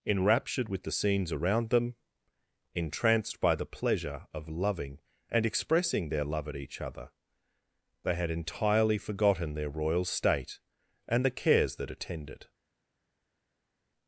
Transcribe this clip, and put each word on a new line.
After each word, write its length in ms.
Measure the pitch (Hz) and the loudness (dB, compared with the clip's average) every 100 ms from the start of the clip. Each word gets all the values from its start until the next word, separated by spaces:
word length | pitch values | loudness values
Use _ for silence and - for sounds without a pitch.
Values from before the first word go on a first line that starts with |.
Enraptured 600 | - 101 95 117 - - 113 | 0 2 4 4 2 -4 -2
with 160 | 95 | -4
the 80 | 80 | -4
scenes 400 | - 101 98 85 | -2 2 2 0
around 380 | 76 85 110 113 | 0 2 2 2
them, 260 | 120 120 - _ _ _ _ _ _ _ | 2 0 -8 _ _ _ _ _ _ _
entranced 680 | 87 82 - 113 113 - - | -4 -4 0 4 4 0 0
by 160 | 90 | 2
the 100 | 80 | 2
pleasure 600 | 76 - 123 98 73 71 - | -2 -4 -2 0 -2 -8 -8
of 160 | 78 78 | -10 -6
loving 500 | 80 101 87 69 71 _ _ _ | -2 -2 -2 -6 -10 _ _ _
and 160 | 117 | 0
expressing 640 | 110 - - 165 175 113 80 | 0 -2 0 0 2 -2 0
their 160 | 76 | -2
love 220 | 73 78 73 | 0 -2 -4
at 80 | |
each 260 | 69 69 - | -8 -10 -8
other, 300 | 69 64 64 _ _ _ _ _ _ _ _ _ | -8 -8 -16 _ _ _ _ _ _ _ _ _
they 120 | 90 | -4
had 160 | 85 85 | -2 0
entirely 680 | 82 80 - 107 110 110 107 | -2 -4 -2 2 4 4 0
forgotten 560 | - 98 104 85 80 | -2 2 2 2 -2
their 160 | 76 73 | -2 -4
royal 360 | 76 78 87 | -2 0 0
state 540 | 90 - 101 76 64 - _ _ _ _ - | 0 0 2 0 -2 -16 _ _ _ _ -2
and 160 | 120 | 0
the 80 | 127 | 0
cares 440 | - 165 117 71 | 0 4 4 4
that 160 | - 69 | -2 -8
attend 380 | - - 82 71 | -8 -8 -8 -8
it. 180 | - - _ _ _ _ _ _ _ _ _ _ _ _ _ _ _ | -12 -18 _ _ _ _ _ _ _ _ _ _ _ _ _ _ _